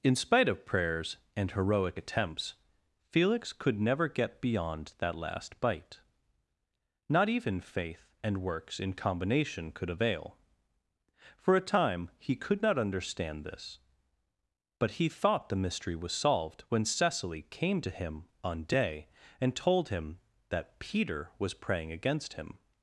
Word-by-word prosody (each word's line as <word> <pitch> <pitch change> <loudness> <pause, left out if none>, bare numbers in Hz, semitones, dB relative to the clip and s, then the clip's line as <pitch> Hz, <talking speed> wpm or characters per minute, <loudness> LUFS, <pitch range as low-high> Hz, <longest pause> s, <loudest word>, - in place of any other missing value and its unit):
In 130 -2 +7
spite 240 - +6
of - - -2
prayers 80 -4 0 0.2
and 100 -3 -1
heroic 95 -2 +2
attempts, 80 - -2 0.6
Felix 205 +8 +4
could 105 - 0
never 130 +9 +4
get 125 -4 -2
beyond 80 - -2
that 85 -1 -1
last 80 -1 -7
bite. - - -1 1.1
Not 175 +8 +6
even 225 - 0
faith 85 -2 -7
and 105 -3 0
works 95 -4 -4
in 95 0 -2
combination 95 - 0
could 95 - -6
avail. 105 +4 -1 1.0
For 185 0 +6
a 185 - 0
time 85 0 +3
he 135 - -2
could 205 - -1
not 215 -2 +5
understand 90 -6 -2
this. - - -11 1.0
But - - +2
he 165 -1 +1
thought 200 +7 +2
the 95 - -1
mystery 90 -2 -2
was 85 +2 -5
solved 80 - +2
when 115 -2 +2
Cecily 105 - +1
came 180 +2 0
to 105 - -4
him 85 -3 -8
on 85 -3 -4
day 80 -6 +1 0.3
and 130 0 +3
told 180 +7 +3
him 80 +1 -5 0.3
that - - -4
Peter 210 - -2
was - - -1
praying 80 -4 -3
against 135 - -2
him. - - -11
95 Hz, 145 wpm, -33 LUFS, -, 1.1 s, In